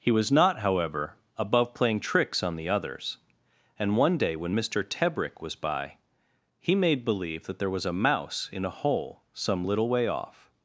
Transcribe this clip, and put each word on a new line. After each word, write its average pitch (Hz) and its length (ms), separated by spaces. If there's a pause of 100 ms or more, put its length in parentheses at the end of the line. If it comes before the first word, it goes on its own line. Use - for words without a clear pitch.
He 123 80
was 110 200
not, 165 300
however, 82 540 (220)
above 120 380
playing 113 240
tricks - 440
on 87 140
the 80 140
others, 80 480 (600)
and 104 200
one 160 180
day 95 180
when 85 220
Mister 107 300
Tebrick 135 580
was 80 140
by, 71 420 (640)
he 180 160
made 160 280
believe 90 440
that 95 100
there 98 120
was 95 160
a 90 120
mouse 110 540
in 95 120
a 92 60
hole 95 540 (100)
some 92 320
little 104 240
way 123 180
off. 71 440 (140)